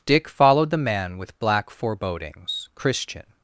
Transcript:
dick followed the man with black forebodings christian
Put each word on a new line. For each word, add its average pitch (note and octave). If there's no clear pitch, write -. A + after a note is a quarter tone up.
dick D3+
followed C#3+
the E3+
man G2+
with F#2
black G#2
forebodings F2+
christian -